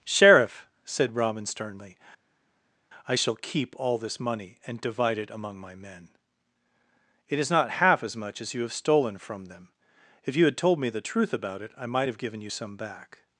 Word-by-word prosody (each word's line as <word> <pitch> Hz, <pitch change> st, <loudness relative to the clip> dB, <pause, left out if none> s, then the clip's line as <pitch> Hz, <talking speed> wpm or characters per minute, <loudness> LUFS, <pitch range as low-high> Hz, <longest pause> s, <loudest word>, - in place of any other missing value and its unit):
"Sheriff," 200 Hz, 0 st, +8 dB, 0.2 s
said 120 Hz, -, -1 dB
Robin 110 Hz, -2 st, -2 dB
sternly, 100 Hz, -2 st, -9 dB, 1.1 s
"I -, -, 0 dB
shall 110 Hz, -, +1 dB
keep 135 Hz, +3 st, -5 dB
all 125 Hz, -2 st, -1 dB
this 110 Hz, -1 st, -7 dB
money 115 Hz, -7 st, -6 dB
and 120 Hz, -3 st, -9 dB
divide 115 Hz, -1 st, -1 dB
it 105 Hz, -1 st, -7 dB
among 105 Hz, -2 st, -11 dB
my 95 Hz, -1 st, -16 dB
men. 95 Hz, -3 st, -19 dB, 1.2 s
It 145 Hz, -, -2 dB
is 150 Hz, -, 0 dB
not 165 Hz, -3 st, +2 dB
half 185 Hz, -5 st, +6 dB
as 115 Hz, 0 st, -7 dB
much 105 Hz, 0 st, -9 dB
as 110 Hz, -2 st, -7 dB
you 120 Hz, -, -5 dB
have 120 Hz, 0 st, -7 dB
stolen 145 Hz, -10 st, +2 dB
from 100 Hz, -1 st, -12 dB
them. 90 Hz, 0 st, -21 dB, 0.6 s
If 135 Hz, -, -5 dB
you 170 Hz, -, +5 dB
had 150 Hz, -, +4 dB
told 175 Hz, -3 st, +2 dB
me 125 Hz, -, -1 dB
the 110 Hz, -2 st, -6 dB
truth 225 Hz, -, -2 dB
about 95 Hz, +1 st, -6 dB
it, 110 Hz, -, -12 dB
I 125 Hz, -3 st, -9 dB
might 130 Hz, +2 st, -1 dB
have 125 Hz, -4 st, -5 dB
given 110 Hz, -4 st, -8 dB
you 105 Hz, 0 st, -12 dB
some 105 Hz, -1 st, -8 dB
back. -, -, -13 dB
115 Hz, 195 wpm, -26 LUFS, 105-130 Hz, 1.2 s, Sheriff